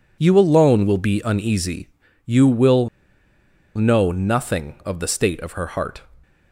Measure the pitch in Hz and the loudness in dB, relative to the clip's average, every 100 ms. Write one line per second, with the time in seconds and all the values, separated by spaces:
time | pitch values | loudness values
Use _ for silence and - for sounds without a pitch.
0 | _ _ 160 190 185 156 151 113 101 98 | _ _ 2 4 4 4 4 4 2 0
1 | 104 101 117 104 110 104 87 82 - _ | 0 -2 -2 -4 -2 -4 -4 -10 -14 _
2 | _ _ - 120 135 117 131 127 117 _ | _ _ -2 2 2 4 2 2 -2 _
3 | _ _ _ _ _ _ _ 107 113 113 | _ _ _ _ _ _ _ -2 0 2
4 | 92 90 98 120 - 92 73 - - 87 | 0 -2 -2 -4 -4 -8 -8 -14 -12 -8
5 | 85 - 104 80 85 - 85 - - - | -8 -4 -4 -4 -12 -10 -8 -8 -8 -12
6 | _ - _ _ _ | _ -20 _ _ _